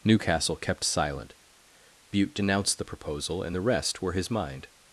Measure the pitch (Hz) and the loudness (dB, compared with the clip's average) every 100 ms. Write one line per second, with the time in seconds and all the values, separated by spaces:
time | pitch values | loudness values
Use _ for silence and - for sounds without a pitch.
0 | 107 110 - 82 - 80 - 90 - - | 6 6 6 2 0 -2 -2 -2 0 0
1 | 73 69 57 - - - - - - - | 0 -2 -10 -18 -20 -20 -20 -20 -20 -20
2 | - 101 98 - 98 98 98 - - - | -4 0 0 0 2 2 0 -4 -6 -8
3 | - 73 - 87 87 90 104 98 - - | -6 -6 -4 -4 -2 -2 0 0 -2 -4
4 | 92 92 87 113 76 67 - - - | -2 -2 -2 -4 -4 -8 -16 -20 -20